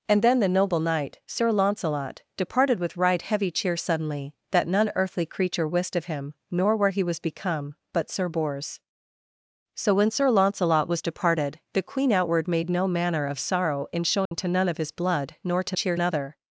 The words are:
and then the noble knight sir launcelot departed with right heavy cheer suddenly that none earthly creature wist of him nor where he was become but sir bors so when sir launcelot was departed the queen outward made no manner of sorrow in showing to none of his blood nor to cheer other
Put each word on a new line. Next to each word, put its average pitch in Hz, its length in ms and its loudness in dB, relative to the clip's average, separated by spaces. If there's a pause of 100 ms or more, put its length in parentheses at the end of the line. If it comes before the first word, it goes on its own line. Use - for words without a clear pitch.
and 208 140 4
then 247 180 4
the 196 100 2
noble 185 300 2
knight 160 460 -2
sir 233 260 0
launcelot 190 720 0 (140)
departed 254 420 0
with 175 180 -4
right 180 240 2
heavy 196 300 -2
cheer 175 260 -2
suddenly 151 560 -2 (180)
that - 160 2
none 202 280 2
earthly 185 300 0
creature 175 420 -2
wist 175 280 -2
of 170 100 0
him 143 280 -6 (160)
nor 185 260 2
where 202 140 2
he 190 140 0
was 170 160 -2
become 156 560 -4 (180)
but 165 160 0
sir 185 180 -2
bors 156 520 -4 (960)
so - 200 0
when 208 180 2
sir 277 180 0
launcelot 185 600 2
was 175 120 0
departed 160 580 -2 (140)
the 190 100 0
queen 269 280 0
outward 170 360 2
made 165 220 0
no 180 180 0
manner 170 380 0
of 139 120 -6
sorrow 165 540 -2
in 170 120 -2
showing 190 320 -2
to 185 120 -4
none 185 200 2
of 165 100 -2
his 156 140 -4
blood 170 520 -2
nor 180 200 0
to - 120 -6
cheer 175 280 -2
other 156 380 -2 (140)